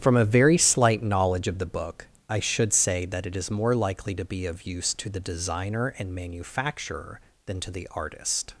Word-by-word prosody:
From 130 -2 +5
a 115 - +6
very 125 +10 +7
slight 115 -9 +6
knowledge 95 -2 +1
of 95 -3 -3
the 90 - -4
book - - -9 0.2
I - - -2
should 115 -3 +1
say 90 -2 +5
that 90 0 -6
it 90 - -9
is 95 +1 -5
more 110 +3 +1
likely 95 -3 -3
to 95 - -6
be 90 -1 -6
of 90 +6 -10
use 90 -2 -1
to 110 - -8
the 95 - -7
designer 90 +7 -4
and 95 -3 -8
manufacturer 90 +12 -7 0.2
than 100 -3 -7
to 90 - -6
the 90 -1 -10
artist. - - -3
95 Hz, 200 wpm, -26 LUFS, 90-110 Hz, 0.2 s, very